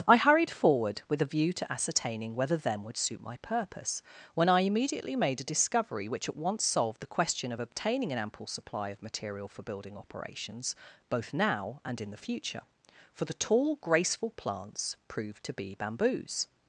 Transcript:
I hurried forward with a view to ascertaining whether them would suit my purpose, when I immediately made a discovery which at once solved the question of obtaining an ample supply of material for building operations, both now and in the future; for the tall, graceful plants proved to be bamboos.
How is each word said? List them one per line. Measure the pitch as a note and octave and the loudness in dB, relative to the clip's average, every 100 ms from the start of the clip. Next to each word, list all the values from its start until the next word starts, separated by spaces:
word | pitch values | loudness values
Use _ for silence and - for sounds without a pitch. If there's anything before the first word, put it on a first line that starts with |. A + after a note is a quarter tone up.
| - | 8
I | A#3 | 8
hurried | C#4 D#4 E4 | 10 6 4
forward | - F#3 C3 G#2+ G#2 - | 4 6 6 2 -2 -2
with | D3 | 0
a | D3 | 2
view | D#3 D#3 | 2 2
to | F#3 - | 0 -6
ascertaining | B2 - - B2+ A2+ A2+ | -4 0 0 0 -4 -4
whether | A2+ C3+ D#3+ | 0 2 2
them | C3 G#2 | 0 -2
would | G#2 - | -6 -6
suit | - A2+ | -6 -6
my | A2 B2 | -10 -12
purpose, | - A#3 - - - - - - - | -4 -4 -4 -8 -8 -8 -12 -20 -8
when | - F3 | 2 6
I | F3+ | 6
immediately | F#3+ G#3 C#4 D4+ - | 6 2 0 -2 -4
made | C4 D#3 C3 | 0 0 0
a | C3+ | -2
discovery | D#3 - A#3 A3 A2+ G#2 | 0 2 2 0 -4 -4
which | A2+ - | -4 -4
at | |
once | - E3 G#3+ | -4 -4 -2
solved | - E3 A2+ A2 | 0 2 0 -2
the | C#3+ | -4
question | - E3 - B2+ | 0 0 -2 -4
of | A#2 | -4
obtaining | A#2 - G#3+ C4 G#3+ | -6 -4 -2 0 0
an | B2 | -2
ample | G#2+ - G#2+ | -4 -8 -10
supply | - - G#2+ G2+ | -10 -6 -6 -4
of | G2 | -6
material | G#2+ - G#2+ G2+ G2+ | -10 -8 -6 -6 -8
for | - | -10
building | G#2 G2 G2 G2+ | -8 -8 -8 -14
operations, | - - - A2 - A2+ B2+ - - - _ | -12 -10 -10 -10 -10 -8 -8 -8 -16 -20 _
both | B2 - | -4 -2
now | C#3+ G#3 A2+ G2 C#3 | 0 0 0 -4 -8
and | - A#2 | -8 -6
in | G#2 | -8
the | G#2 | -8
future; | - A#3+ - - - _ - - - | -8 -6 -6 -10 -14 _ -20 -20 -20
for | - E3 | -6 -6
the | |
tall, | - - A3+ D4 D4+ | -2 4 4 4 0
graceful | - E3 F#3 - A3+ | 4 4 4 -2 -4
plants | - - G2 G2+ - - - _ | -4 -4 -4 -6 -8 -8 -10 _
proved | - G#2+ G#2 | -6 -6 -8
to | - | -10
be | C3 G2 | -8 -8
bamboos. | G2 G#2 A2+ A#3 B3 - - - _ | -6 -6 0 0 0 -4 -6 -6 _